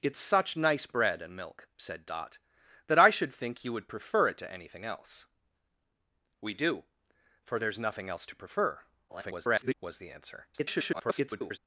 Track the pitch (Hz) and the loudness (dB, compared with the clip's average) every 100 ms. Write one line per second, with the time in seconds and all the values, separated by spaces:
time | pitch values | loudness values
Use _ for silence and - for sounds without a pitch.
0 | 147 - - 196 185 165 156 147 - 120 | -2 -2 4 4 4 2 2 2 0 2
1 | 107 85 82 92 87 - - - - 82 | 2 2 -8 -10 -12 -14 -20 -14 -10 -10
2 | 82 80 - - _ _ _ - - 156 | -6 -8 -8 -16 _ _ _ -20 4 10
3 | 196 208 151 - 120 123 123 113 - 110 | 10 8 -4 -4 -6 -4 -4 -6 -6 -12
4 | - 220 135 - - 92 85 - 110 98 | 0 4 4 2 -12 -12 -14 -12 -8 -10
5 | - - - _ _ _ _ _ _ _ | -12 -18 -20 _ _ _ _ _ _ _
6 | _ _ _ _ 107 101 160 107 - _ | _ _ _ _ -8 0 0 0 -8 _
7 | _ _ _ _ - 117 110 104 110 107 | _ _ _ _ -6 -2 -2 0 -4 -4
8 | 95 87 - - 92 - 185 - - _ | -8 -8 -10 -14 -6 0 0 -2 -18 _
9 | _ - 101 87 120 110 110 - 87 - | _ -12 -8 -4 0 2 0 -4 -6 -10
10 | 87 - - - - - 147 - - - | -16 -16 -16 -18 -16 -6 -2 -2 -2 -2
11 | 117 - 143 104 90 - | -2 -2 -2 -4 -8 -8